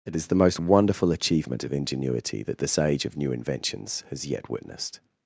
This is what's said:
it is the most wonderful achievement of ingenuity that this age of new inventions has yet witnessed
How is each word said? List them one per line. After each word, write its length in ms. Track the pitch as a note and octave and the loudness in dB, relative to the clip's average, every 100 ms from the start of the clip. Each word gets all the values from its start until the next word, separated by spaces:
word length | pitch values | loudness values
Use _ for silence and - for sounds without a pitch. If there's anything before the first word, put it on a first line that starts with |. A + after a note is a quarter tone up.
it 120 | - | -4
is 120 | D#2+ D#2+ | -6 2
the 80 | |
most 240 | F#2+ F2+ F2 | 6 6 4
wonderful 540 | E2+ G2 G2+ F#2+ F2 | 6 6 6 2 0
achievement 500 | E2 - E2 D2 B1 | 2 2 0 0 -6
of 120 | C2+ | -4
ingenuity 680 | C#2+ C#2+ C2+ C2 A#1+ - G#1 | -4 -2 -2 -2 -2 -4 -6
that 180 | - - | -6 -4
this 180 | C#2 - | -2 2
age 300 | D2+ C#2+ - | 2 0 -2
of 100 | C#2+ | -2
new 160 | C#2+ | -2
inventions 720 | B1 A#1+ C2 - - G#1 - - | -2 -4 -4 -6 -8 -10 -10 -10
has 160 | C#2 C#2 | -10 -6
yet 240 | B1+ - | -6 -4
witnessed 500 | A#1 - - - - _ _ | -8 -8 -12 -12 -12 _ _